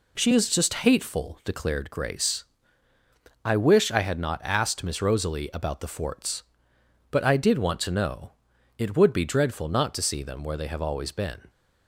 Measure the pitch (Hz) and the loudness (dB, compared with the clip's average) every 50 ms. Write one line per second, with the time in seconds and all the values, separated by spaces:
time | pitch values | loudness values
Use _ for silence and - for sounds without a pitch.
0 | _ _ _ - - 240 247 240 202 - - 175 170 - - - - 233 262 - | _ _ _ 0 2 4 6 4 4 2 2 2 2 0 -2 2 4 6 6 6
1 | - - - 76 64 - 80 - _ - - - - 80 73 71 69 - - 87 | 2 -4 -6 -6 -6 -6 -12 -8 _ -8 -8 -2 -2 -2 -2 -2 -4 -6 -6 -6
2 | 69 57 50 - - - - - - _ _ _ _ _ _ _ _ _ _ _ | -6 -6 -4 -2 -2 -2 -2 -4 -10 _ _ _ _ _ _ _ _ _ _ _
3 | _ _ _ _ _ - _ _ _ 110 110 104 104 143 202 214 - - - 131 | _ _ _ _ _ -20 _ _ _ 0 0 4 6 6 6 6 4 2 0 0
4 | 92 95 90 82 85 80 82 - - - 98 104 113 - - - - 87 76 - | 0 0 -2 -2 -2 -2 -4 -4 -2 0 0 0 0 0 -4 -4 -6 -6 -4 0
5 | 98 98 110 107 90 87 78 73 73 - - 82 - 78 71 - - - - - | 2 2 2 2 0 -2 -4 -4 -6 -6 -6 -4 -4 -4 -4 -6 -8 -10 -6 -6
6 | 76 69 - - - - - - _ _ _ _ _ _ _ _ _ _ _ _ | -6 -6 -6 -8 -8 -8 -8 -8 _ _ _ _ _ _ _ _ _ _ _ _
7 | _ _ - 143 - 131 139 139 139 214 233 147 95 85 85 - - 95 87 101 | _ _ -4 0 2 4 2 4 4 4 4 4 2 0 0 -2 -2 -2 0 0
8 | 101 73 65 - - - _ _ _ _ _ _ _ _ _ - 117 101 101 147 | 0 -2 -4 -8 -14 -18 _ _ _ _ _ _ _ _ _ -6 -6 -2 4 4
9 | 202 180 123 90 82 80 - 135 147 135 - - 80 78 90 120 147 - - - | 4 6 6 0 -2 2 2 2 0 0 -2 -6 -4 0 0 0 0 0 -2 -4
10 | - - - 73 69 69 65 73 73 78 78 73 76 73 78 76 78 78 73 67 | -4 -4 -4 -4 -8 -8 -10 -8 -6 -6 -4 -4 -4 -6 -4 -4 -4 -2 -2 -4
11 | 71 - - - 104 82 62 - - - _ _ _ _ _ _ _ | -6 -6 -6 -6 -6 -6 -8 -12 -18 -20 _ _ _ _ _ _ _